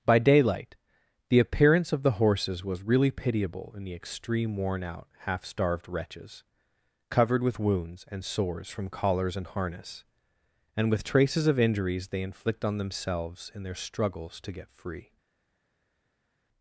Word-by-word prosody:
By 115 Hz, 0 st, +7 dB
daylight, 140 Hz, 0 st, +5 dB, 0.5 s
the 125 Hz, -, +6 dB
appearance 155 Hz, +7 st, +5 dB
of 150 Hz, -, 0 dB
the 135 Hz, -5 st, +2 dB
horses 100 Hz, -4 st, +1 dB
was 95 Hz, -2 st, -5 dB
really 130 Hz, +6 st, +4 dB
pitiable 105 Hz, -9 st, -4 dB
in 100 Hz, -, -11 dB
the 95 Hz, -2 st, -9 dB
extreme 115 Hz, +5 st, -4 dB
worn 95 Hz, -1 st, -3 dB
out, 85 Hz, -1 st, -10 dB
half 95 Hz, -1 st, -5 dB
starved 85 Hz, -4 st, -3 dB
wretches, 90 Hz, -2 st, -10 dB, 0.7 s
covered 125 Hz, +1 st, +3 dB
with 125 Hz, -4 st, -1 dB
wounds 90 Hz, -4 st, -2 dB
and 95 Hz, -2 st, -9 dB
sores 95 Hz, -3 st, -4 dB
from 100 Hz, -4 st, -7 dB
collars 95 Hz, -1 st, -1 dB
and 95 Hz, -, -6 dB
harness, 90 Hz, -1 st, -7 dB, 0.7 s
and 110 Hz, 0 st, +1 dB
with 110 Hz, -1 st, 0 dB
traces 140 Hz, +5 st, +3 dB
of 150 Hz, -5 st, +4 dB
injuries 95 Hz, -5 st, +1 dB
they 95 Hz, 0 st, -4 dB
inflict 110 Hz, +4 st, -5 dB
on 105 Hz, 0 st, -1 dB
themselves 90 Hz, -3 st, -6 dB
in 105 Hz, -, -12 dB
their 95 Hz, -1 st, -9 dB
struggles 90 Hz, -6 st, -5 dB
to -, -, -9 dB
get -, -, -14 dB
free. -, -, -13 dB
100 Hz, 150 wpm, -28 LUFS, 90-115 Hz, 0.7 s, By